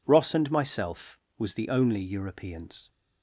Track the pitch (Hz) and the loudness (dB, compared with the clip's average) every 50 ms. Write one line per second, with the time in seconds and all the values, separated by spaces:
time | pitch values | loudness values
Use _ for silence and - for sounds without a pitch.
0 | _ - 143 160 - - - 160 151 143 156 151 139 143 - - 98 87 85 - | _ 6 6 6 6 4 0 0 0 2 0 0 0 0 -2 -4 -4 -4 -6 -10
1 | - - - _ _ _ _ _ 113 98 - - 110 - 131 127 131 120 110 101 | -12 -16 -18 _ _ _ _ _ -4 -4 -2 -6 -4 0 2 2 4 4 2 0
2 | 95 92 98 98 98 95 87 - - 92 85 82 82 82 - - - _ _ _ | -2 -4 -4 -4 -4 -6 -8 -10 -10 -10 -10 -10 -12 -12 -16 -18 -18 _ _ _
3 | _ _ _ _ | _ _ _ _